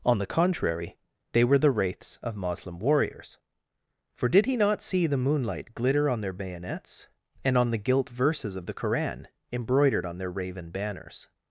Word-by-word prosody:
On 125 -1 +4
the 100 - -2
contrary, 95 - 0 0.4
they 120 - +6
were 140 +3 +5
the 150 -1 +5
wraiths 95 -6 -2
of 115 -3 -5
Moslem 90 -2 -5
warriors, 145 +8 0 0.8
for 125 - 0
did 195 - +6
he 265 - +1
not 210 -2 +2
see 180 -3 +1
the 145 -2 +1
moonlight 130 -3 -1
glitter 140 +4 +2
on 120 -4 -1
their 95 -2 -3
bayonets 90 -2 -8 0.4
and 130 -1 +3
on 125 -1 +3
the 115 - +1
gilt 130 +5 +1
verses 125 -4 0
of 95 -2 -7
the - - -6
Koran - - -2 0.2
embroidered 125 -3 +2
on 85 0 -6
their 95 0 -4
raven 90 -2 -6
banners? 95 -3 -6
120 Hz, 175 wpm, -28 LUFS, 95-140 Hz, 0.8 s, they